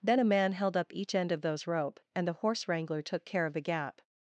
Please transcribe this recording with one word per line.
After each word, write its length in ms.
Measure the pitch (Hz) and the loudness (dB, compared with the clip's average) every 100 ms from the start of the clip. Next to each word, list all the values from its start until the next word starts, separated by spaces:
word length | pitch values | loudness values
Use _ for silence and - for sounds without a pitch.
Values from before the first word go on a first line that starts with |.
Then 180 | 202 254 | 4 4
a 60 | |
man 280 | 226 196 190 | 6 4 4
held 240 | 190 196 180 | 2 0 0
up 160 | 170 | -2
each 220 | - 202 | -6 -2
end 160 | 196 175 | 0 0
of 100 | 165 | 0
those 260 | 160 151 - | -2 -2 -2
rope 320 | 165 143 - _ | 0 -2 -6 _
and 120 | 185 175 | -2 -2
the 80 | |
horse 340 | 165 220 226 - | 0 -2 -2 -2
wrangler 340 | 165 160 156 | -2 -2 -4
took 220 | 147 175 | -4 -6
care 220 | - 185 160 | -2 -2 0
of 60 | |
the 80 | 156 | -2
gap. 400 | 147 165 143 - _ _ | -2 -4 -4 -10 _ _